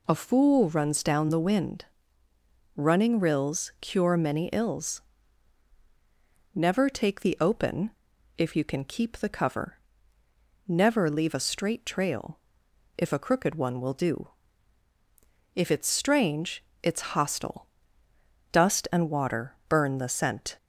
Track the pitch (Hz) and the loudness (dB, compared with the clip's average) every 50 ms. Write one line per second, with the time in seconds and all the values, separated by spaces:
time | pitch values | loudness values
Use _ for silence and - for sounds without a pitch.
0 | _ - 160 - - - 247 254 285 285 277 269 220 156 160 160 147 147 151 - | _ 0 0 0 0 2 4 6 6 6 6 6 4 4 2 0 0 0 0 0
1 | - 160 147 151 156 156 160 165 160 190 214 196 143 - - - - _ _ _ | 0 2 2 2 2 2 2 2 2 2 2 2 0 -2 -6 -12 -16 _ _ _
2 | _ _ _ _ _ _ _ _ _ _ _ _ _ _ _ - 143 156 170 185 | _ _ _ _ _ _ _ _ _ _ _ _ _ _ _ 0 2 4 4 4
3 | 220 233 233 220 185 160 151 139 139 147 156 - - - _ _ - - - 196 | 4 2 2 2 2 2 2 2 0 -2 -4 -6 -8 -10 _ _ -14 -4 0 2
4 | 175 175 175 170 160 147 143 156 175 - - 202 233 214 143 156 160 - - - | 2 4 4 2 2 0 0 -2 -2 -2 -2 -2 -2 -2 -4 -6 -6 -8 -10 -10
5 | _ _ _ _ _ _ _ _ _ _ _ _ _ _ - _ _ _ _ _ | _ _ _ _ _ _ _ _ _ _ _ _ _ _ -20 _ _ _ _ _
6 | _ _ _ _ _ _ _ _ _ _ _ 180 160 175 185 262 269 277 269 - | _ _ _ _ _ _ _ _ _ _ _ 0 0 2 2 2 0 0 0 0
7 | 220 202 196 - - 190 - - 156 180 226 - 185 - - 143 190 220 _ _ | -2 -2 -2 0 -2 -2 2 2 2 0 2 0 -2 -2 -2 -2 -4 -6 _ _
8 | _ _ _ _ _ _ _ - 165 160 - 156 147 - - 139 135 - - - | _ _ _ _ _ _ _ -4 -4 0 0 -2 -2 -2 -4 -6 -6 -8 -4 -4
9 | 226 226 - - - 202 - - 165 127 - - - - - _ _ _ _ _ | -4 -4 -4 -8 -8 -8 -4 -2 -2 -2 -2 -4 -8 -8 -12 _ _ _ _ _
10 | _ _ _ _ _ _ _ _ _ _ _ _ _ - 170 175 196 233 226 233 | _ _ _ _ _ _ _ _ _ _ _ _ _ -2 2 4 4 4 4 2
11 | 180 156 147 156 160 156 - 131 - - - - 202 202 233 - _ - - - | 0 2 0 0 -2 -2 -2 -2 -4 -4 -4 -4 -4 -4 -6 -6 _ -8 -4 -2
12 | 190 185 135 104 - - 160 _ _ _ _ _ _ _ _ _ _ _ _ - | -2 -2 -2 -4 -8 -12 -16 _ _ _ _ _ _ _ _ _ _ _ _ -4
13 | 170 - 151 139 - - 254 262 - 147 - 156 139 123 123 127 127 131 135 - | -2 -2 -2 -4 0 0 0 0 0 -4 -2 -2 -4 -4 -4 -4 -4 -4 -2 0
14 | 180 170 139 - - - _ _ _ _ _ _ _ _ _ _ _ _ _ _ | 0 0 0 -2 -6 -16 _ _ _ _ _ _ _ _ _ _ _ _ _ _
15 | _ _ _ _ _ _ _ _ _ _ _ - 175 - 160 - - - - - | _ _ _ _ _ _ _ _ _ _ _ -2 0 0 0 0 0 -2 -2 -2
16 | - 269 285 294 240 156 147 151 170 - - - _ _ _ _ - 170 - - | 2 2 4 4 4 2 0 -4 -6 -8 -8 -12 _ _ _ _ -2 -2 -2 -2
17 | - - - - 147 143 - - - - - - - _ _ _ _ _ _ _ | -8 -4 0 0 0 0 -2 -6 -6 -8 -10 -10 -18 _ _ _ _ _ _ _
18 | _ _ _ _ _ _ _ _ _ _ - 170 170 202 - - - - - 175 | _ _ _ _ _ _ _ _ _ _ 4 4 4 4 2 -2 -4 0 0 0
19 | 170 151 156 143 139 127 123 113 117 135 - _ _ _ 156 156 147 139 135 131 | 0 0 0 -2 -2 -2 -2 -4 -6 -8 -16 _ _ _ 2 2 2 2 0 -2
20 | 131 123 - - 160 135 110 - _ - - _ _ | -4 -4 -2 -2 -2 -2 -4 -4 _ -12 -14 _ _